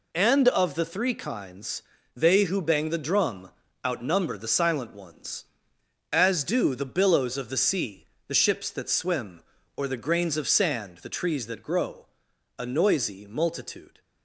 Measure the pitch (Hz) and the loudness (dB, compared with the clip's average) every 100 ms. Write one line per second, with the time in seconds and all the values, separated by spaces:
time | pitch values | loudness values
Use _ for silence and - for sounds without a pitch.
0 | _ 160 208 277 262 - 185 143 165 190 | _ 0 4 6 6 4 2 0 -2 0
1 | 254 247 156 110 95 90 107 - _ _ | -2 -2 -6 -8 -10 -10 -8 -8 _ _
2 | _ - 160 196 185 196 156 151 156 160 | _ 2 6 6 4 0 2 0 0 -4
3 | 135 202 151 95 95 _ _ _ 127 120 | 0 0 0 -2 -14 _ _ _ -4 -2
4 | 123 185 160 107 - - 170 151 113 95 | 0 0 0 -4 -2 2 2 0 -4 -12
5 | 92 - - - - _ _ _ _ _ | -18 -14 -10 -10 -12 _ _ _ _ _
6 | _ 156 185 175 135 254 175 123 135 175 | _ 2 2 2 0 2 2 0 -2 2
7 | 196 160 127 135 117 127 - 190 123 98 | 4 4 2 -4 -4 0 0 0 -4 -8
8 | _ _ _ - - 202 - - 123 - | _ _ _ 0 2 0 -4 -6 -2 -2
9 | 175 160 104 85 _ _ _ - 139 127 | 0 -2 -4 -14 _ _ _ -6 -4 -2
10 | 127 170 175 151 135 - 180 123 98 87 | 0 0 0 -2 0 2 2 -2 -8 -12
11 | - - 175 147 107 107 - 175 117 - | -10 -4 -2 -2 -4 -8 -2 -2 -2 -6
12 | - _ _ _ _ - 123 131 202 160 | -20 _ _ _ _ -10 -4 2 2 2
13 | 107 95 101 120 165 - - 95 76 _ | -2 -8 -10 -2 -2 -2 -12 -14 -18 _
14 | _ _ | _ _